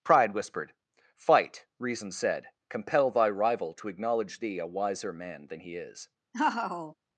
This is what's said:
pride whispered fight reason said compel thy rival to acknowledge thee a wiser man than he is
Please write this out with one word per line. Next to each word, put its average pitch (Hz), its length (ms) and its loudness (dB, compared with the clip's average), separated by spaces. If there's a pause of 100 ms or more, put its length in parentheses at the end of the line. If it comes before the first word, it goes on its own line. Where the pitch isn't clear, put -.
pride 127 300 6
whispered 90 400 -6 (420)
fight - 520 4 (100)
reason 113 360 -6
said 87 360 -2 (200)
compel 131 420 2
thy 110 180 4
rival 101 460 0
to - 120 -10
acknowledge 107 520 -4
thee 104 180 -6
a 85 80 -4
wiser 95 480 -4
man 82 320 -12
than 80 140 -12
he 85 180 -12
is - 340 -12 (1080)